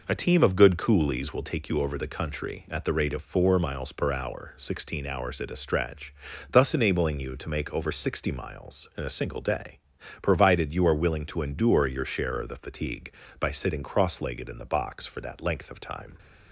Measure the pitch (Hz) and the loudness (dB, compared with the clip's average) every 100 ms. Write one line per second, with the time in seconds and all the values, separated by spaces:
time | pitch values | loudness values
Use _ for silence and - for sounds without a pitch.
0 | - - - 175 113 92 101 87 - 98 | -2 0 4 6 6 8 8 8 4 4
1 | 71 65 67 65 71 82 - 76 71 71 | 4 0 -4 -6 -4 -6 -2 -2 0 -2
2 | 73 - 78 69 50 - - 78 82 78 | -6 -4 -4 -4 -8 -8 -8 -4 -2 0
3 | 76 71 - 95 92 92 80 67 65 - | 0 -4 -2 2 4 4 2 -4 -6 -2
4 | 71 67 64 50 - - - - - 78 | -2 0 -4 -8 -14 -10 -6 -4 -4 -4
5 | 69 65 62 - 58 - - 76 58 - | -6 -6 -6 -6 -8 -6 -2 -2 -2 -10
6 | - - - - - 123 135 147 110 90 | -16 -16 -16 -14 4 6 6 4 2 4
7 | 80 73 64 65 80 76 71 78 78 - | 2 0 -6 -6 -4 -4 -2 -4 -2 0
8 | 135 - - 64 55 50 50 - - - | 0 0 -4 -6 -10 -12 -12 -12 -12 -8
9 | 69 - - 57 - 92 - - _ _ | -6 -4 -4 -2 -4 -4 -6 -18 _ _
10 | - - - 87 95 87 76 82 85 76 | -20 -4 2 6 6 6 2 4 4 4
11 | 82 80 73 85 73 71 117 85 69 64 | 2 0 -4 -4 -4 0 4 4 2 -2
12 | 65 - 65 60 57 62 62 - 71 52 | -6 -4 -4 -4 -6 -10 -12 -8 -6 -6
13 | - - - - 73 69 98 73 69 - | -12 -20 -20 -6 -4 -2 -2 -4 -2 0
14 | 92 - 65 60 60 58 57 73 55 - | 0 0 -6 -6 -10 -12 -2 -2 -2 -8
15 | - - - - 85 80 - - - - | -10 -8 -12 -6 -4 -4 -8 -14 -12 -12
16 | - - - - - | -12 -20 -20 -20 -20